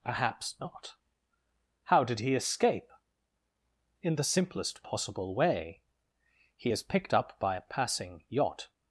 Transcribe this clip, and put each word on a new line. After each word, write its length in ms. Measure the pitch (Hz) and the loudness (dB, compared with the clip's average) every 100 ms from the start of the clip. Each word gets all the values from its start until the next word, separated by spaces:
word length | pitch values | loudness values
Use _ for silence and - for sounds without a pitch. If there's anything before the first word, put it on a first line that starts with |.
"Perhaps 560 | - 117 117 - - - | -4 0 0 0 -12 -8
not. 360 | 175 - - - _ _ _ _ _ _ _ _ | -10 -10 -18 -20 _ _ _ _ _ _ _ _
How 200 | - 170 | 4 4
did 160 | 120 110 | 4 0
he 140 | 123 | 0
escape?" 560 | 131 - - 240 110 - - _ _ _ _ _ _ _ _ _ _ | 0 0 2 2 2 -8 -20 _ _ _ _ _ _ _ _ _ _
"In 140 | 175 | -2
the 80 | 147 | 0
simplest 580 | 147 - 185 98 85 - | 2 2 0 -2 -6 -8
possible 540 | - 107 - 101 92 | -6 -6 -4 -6 -4
way. 480 | 98 170 101 80 - _ _ _ _ _ _ _ _ | 2 2 2 -4 -14 _ _ _ _ _ _ _ _
He 160 | 123 | -2
is 120 | 104 | -2
picked 300 | - 190 - | 0 -2 4
up 280 | 104 - - | 2 2 -2
by 160 | 95 | -2
a 80 | 92 | -2
passing 600 | - - 120 - 92 85 _ | -4 -4 -2 -2 -6 -14 _
yacht." 400 | 113 90 76 - _ _ | 0 0 -2 -16 _ _